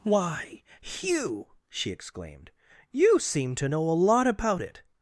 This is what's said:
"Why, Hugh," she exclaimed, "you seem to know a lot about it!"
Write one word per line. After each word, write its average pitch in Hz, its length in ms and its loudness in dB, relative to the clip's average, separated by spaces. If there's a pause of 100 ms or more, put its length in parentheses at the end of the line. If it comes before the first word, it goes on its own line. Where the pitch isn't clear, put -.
"Why, 190 600 -2 (180)
Hugh," 262 640 -4 (220)
she - 220 -6
exclaimed, 78 600 -14 (400)
"you 359 280 4
seem 127 360 -2
to 139 140 -2
know 151 160 -2
a 160 100 0
lot 208 340 4
about 220 360 0
it!" - 200 -12 (200)